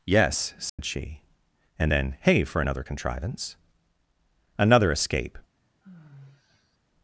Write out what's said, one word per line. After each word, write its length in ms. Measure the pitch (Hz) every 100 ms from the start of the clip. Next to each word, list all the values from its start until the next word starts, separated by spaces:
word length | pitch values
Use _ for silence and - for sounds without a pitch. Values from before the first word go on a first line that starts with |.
Yes, 480 | - 104 78 69 - -
said 260 | - -
she, 380 | - 71 71 76 _ _ _ _ _ -
and 160 | 80
then, 240 | 73 67 65
hey 220 | - 165
for 180 | 76 80
another 240 | 69 65
contrivance, 760 | - 71 64 62 92 - - - _ _ _ _ _ _ _ _ _ -
another 320 | 104 120 95
escape! 480 | 71 - 69 62 - _ _ _ _ 196 175 151 139 135 139 _ _ _ _ _ _